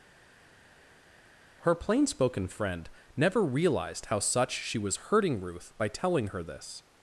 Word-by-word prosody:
Her 170 0 +4
plain 215 - +2
spoken 125 - 0
friend 90 -4 -5 0.3
never - - +4
realized 155 +8 0
how 105 -2 0
such 125 +5 +3
she 120 - -2
was 100 -2 -3
hurting 190 - +3
Ruth 90 -1 -11
by 110 -1 -1
telling 165 - 0
her 95 -3 -7
this. - - -12
110 Hz, 135 wpm, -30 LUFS, -, 0.3 s, Her